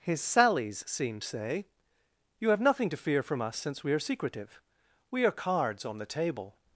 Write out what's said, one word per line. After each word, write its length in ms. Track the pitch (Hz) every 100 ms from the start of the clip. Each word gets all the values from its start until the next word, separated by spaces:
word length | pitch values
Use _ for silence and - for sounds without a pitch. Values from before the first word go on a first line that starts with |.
His 180 | - 160
sallies 600 | - 240 240 165 107 98 -
seemed 360 | - 127 107
say, 440 | - 120 110 165 - _ _ _ _ _ _ _
"You 100 | 220
have 100 | 208
nothing 300 | 262 262 208
to 80 | 143
fear 240 | 160 143
from 200 | - 135
us 140 | 110
since 280 | - 151 139
we 100 | 143
are 60 | 151
secretive. 600 | - 269 139 113 104 - _ _ _ _ _
We 120 | 254
are 60 | 233
cards 540 | - 185 185 123 104
on 140 | 123 107
the 60 |
table." 520 | 107 147 170 123 98 _ _